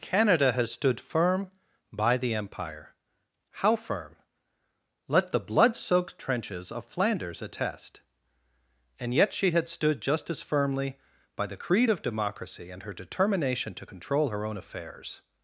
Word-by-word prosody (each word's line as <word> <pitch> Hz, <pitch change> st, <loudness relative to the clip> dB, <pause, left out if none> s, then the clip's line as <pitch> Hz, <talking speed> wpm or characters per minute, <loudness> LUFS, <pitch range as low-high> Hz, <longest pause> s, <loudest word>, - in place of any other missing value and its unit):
Canada 180 Hz, -, +5 dB
has 120 Hz, -1 st, 0 dB
stood 135 Hz, -1 st, +1 dB
firm 185 Hz, +3 st, +1 dB, 0.4 s
by 120 Hz, +4 st, +3 dB
the 125 Hz, -2 st, -1 dB
Empire 90 Hz, -7 st, -7 dB, 0.6 s
how 215 Hz, +3 st, +4 dB
firm 225 Hz, 0 st, -7 dB, 0.9 s
let -, -, +3 dB
the -, -, +2 dB
blood 235 Hz, 0 st, +4 dB
soaked 180 Hz, -4 st, 0 dB
trenches 100 Hz, -8 st, -4 dB
of 120 Hz, +1 st, -7 dB
Flanders 175 Hz, -, -1 dB
attest -, -, -6 dB, 1.0 s
and 120 Hz, 0 st, -3 dB
yet 180 Hz, +9 st, +5 dB
she 190 Hz, -2 st, +2 dB
had 170 Hz, 0 st, +2 dB
stood 155 Hz, -3 st, 0 dB
just 150 Hz, +4 st, 0 dB
as 170 Hz, -, -3 dB
firmly 135 Hz, -2 st, 0 dB, 0.4 s
by -, -, -2 dB
the -, -, -10 dB
creed 225 Hz, +7 st, +3 dB
of 210 Hz, -7 st, +2 dB
democracy 100 Hz, -6 st, -4 dB
and 90 Hz, +1 st, -12 dB
her 105 Hz, 0 st, -8 dB
determination 135 Hz, -, 0 dB
to -, -, -11 dB
control 140 Hz, -, -1 dB
her 105 Hz, -1 st, -4 dB
own 110 Hz, -1 st, -4 dB
affairs. 95 Hz, -, -10 dB
135 Hz, 150 wpm, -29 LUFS, 105-180 Hz, 1.0 s, Canada